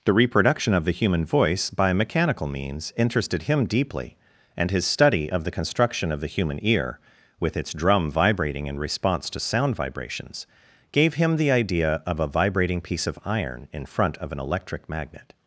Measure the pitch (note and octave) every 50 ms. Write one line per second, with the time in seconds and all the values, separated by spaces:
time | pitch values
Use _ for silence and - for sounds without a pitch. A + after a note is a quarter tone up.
0 | _ A#2 F#2+ G#2+ B2 B2 - G#2+ G2 B2 D3+ - - A#2 G2+ F2+ D#2 F2 F2+ -
1 | A2+ G2+ F2+ E2 D#2+ - - D3 A2 D#2 F2+ F#2 - - - - G2 F#2+ F#2 F#2
2 | A2+ - - E3 F3 E3 - - D#2+ C#2+ C#2+ C#2 C#2 C#2 C#2+ D2+ - - _ -
3 | A#2 A#2+ - A#2+ G2 - - E2 E2 - D3+ D3 A#2 F2+ G#2 A#2+ C#3 - - C#2
4 | B1 A#1+ - _ _ _ _ _ _ _ _ - F2 F2 G2 F#2 F2 - - -
5 | D3 C#3+ A#2+ E2 D2+ C#2+ - F2 D#2 F2 - - E2 - - - B2 - - -
6 | - E2 D2+ C#2+ D#2 D2+ - - F#2 D2+ C#2+ D2 - A2 A2+ F2 C2 B1 A#1 _
7 | _ _ _ _ _ _ _ _ E2+ D#2 - E2 D2+ - - D#2 D#2+ F#2 G2+ G2
8 | E2 D2+ C#2+ D#2+ F2 G#2 G#2+ F2 D#2+ D2+ C#2 C#2 D2 C#2+ C#2 C#2 D2+ D2 - -
9 | - F#2+ F2+ C#2+ - - - C#2 - - - A#2 C#3 C#3+ G#2+ E2 C#2 C2+ C2 C2+
10 | A#1+ A#1 - - - - - - - _ _ _ _ _ _ _ _ _ - C#3+
11 | D#3 E3 D3+ C#3+ E3+ E3 D#3+ D3+ D#3 C#3+ C3 B2 A#2 F#2+ F#2 E2+ D#2+ D#2 D#2 D#2+
12 | - F2+ E2+ D#2 D#2+ D2 D2+ E2 F2+ G2+ F2+ F#2+ F2+ F2 F2+ F2 E2 - F2 D#2+
13 | - G2 D2+ - _ F#2+ G#2+ A2 E2+ C2 B1 A#1+ C2+ - - D2+ C2+ - - -
14 | G#2 E2 C#2+ - F2+ D2 D#2 C#2 C#2 C#2 E2 F#2+ - - G2+ - - - D#2 D#2+
15 | D2 C2 - - - _ - _ _